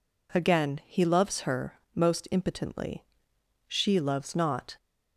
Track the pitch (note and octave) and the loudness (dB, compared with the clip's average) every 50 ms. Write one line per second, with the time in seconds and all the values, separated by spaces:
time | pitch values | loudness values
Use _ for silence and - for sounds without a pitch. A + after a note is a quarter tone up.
0 | _ _ _ _ _ _ - F3+ E3 F#3 F3 D#3+ D3+ C#3+ C#3 D3+ - _ - - | _ _ _ _ _ _ -4 0 2 4 2 4 2 0 -4 -8 -10 _ 0 2
1 | F3+ E3+ E3+ F3+ - - - - - D#3 C3 B2+ C#3 D3+ - _ _ _ _ F3 | 2 4 4 4 4 2 -2 -6 -4 -4 -4 -4 -4 -8 -12 _ _ _ _ 2
2 | E3+ E3+ E3 - - - G3 F#3 - - - - - - - - - - - - | 2 2 2 0 -4 -2 -2 -2 -2 -2 -4 -4 -10 -8 -6 -8 -8 -8 -8 -10
3 | _ _ _ _ _ _ _ _ _ _ _ _ _ _ - - - G#3 G3 F#3 | _ _ _ _ _ _ _ _ _ _ _ _ _ _ -4 -2 0 2 2 2
4 | C#3+ C#3 C#3 C#3 C3+ - - E3+ E3+ D3+ C3 C3 - - - _ _ _ _ _ | 2 0 -2 -2 -4 -4 -2 0 0 0 0 -4 -6 -12 -20 _ _ _ _ _
5 | _ _ _ | _ _ _